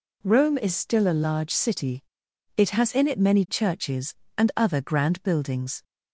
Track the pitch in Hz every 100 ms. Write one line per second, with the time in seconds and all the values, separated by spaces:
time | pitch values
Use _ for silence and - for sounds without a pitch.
0 | _ _ 190 233 302 285 190 - - 226
1 | 196 156 156 156 156 - - - 131 127
2 | _ _ _ _ _ - 202 208 240 262
3 | 285 262 196 202 185 - 208 165 - 127
4 | 135 - - - 220 - 220 143 - 151
5 | 147 175 196 160 139 127 127 - _ _
6 | _